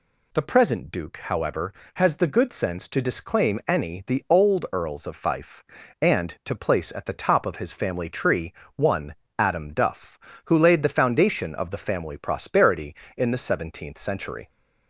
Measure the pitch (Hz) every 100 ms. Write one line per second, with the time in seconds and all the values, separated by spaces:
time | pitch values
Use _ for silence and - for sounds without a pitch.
0 | _ _ _ - 139 247 202 104 76 95
1 | 78 - - 87 78 78 92 - - -
2 | 180 147 165 214 269 - 98 85 - 135
3 | 123 - - 226 131 101 - 175 87 92
4 | - 131 _ 180 208 190 - 92 82 73
5 | - 78 82 67 - - _ - - _
6 | 175 113 87 - - 123 - 113 - 98
7 | - 98 - 156 101 87 90 - 98 87
8 | 85 - 180 104 82 - - - 143 87
9 | 73 - _ - 101 85 76 76 95 -
10 | - - - - - 165 170 170 143 -
11 | 127 120 208 - 85 76 87 98 - 92
12 | 80 73 - 73 - 196 143 85 76 -
13 | - - 120 127 - 87 82 - 76 -
14 | - 98 - 58 - _ _ _